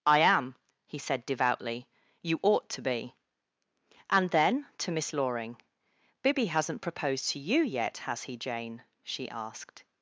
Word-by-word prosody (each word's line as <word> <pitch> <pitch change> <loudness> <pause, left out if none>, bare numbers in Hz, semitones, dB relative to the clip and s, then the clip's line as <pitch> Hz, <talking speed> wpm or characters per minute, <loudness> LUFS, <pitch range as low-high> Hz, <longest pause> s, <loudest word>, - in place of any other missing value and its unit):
"I 150 0 +8
am," 130 -4 +5 0.3
he 150 - -8
said 135 -3 -3
devoutly. 125 -1 0 0.3
"You 165 -1 0
ought 205 +2 +3
to - - -5
be." 125 0 -3 0.9
And 190 -2 +5
then 250 - +4
to 180 - -2
Miss 160 -1 -2
Loring, 120 -5 -2 0.6
"Bibby 270 -3 +3
hasn't 160 -4 -1
proposed 140 -6 -1
to 145 - -2
you 250 - +3
yet, 255 - -2
has 120 - -5
he, 130 - -8
Jane," 115 -1 -6 0.2
she - - -5
asked. - - -10
140 Hz, 150 wpm, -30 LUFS, 125-170 Hz, 0.9 s, I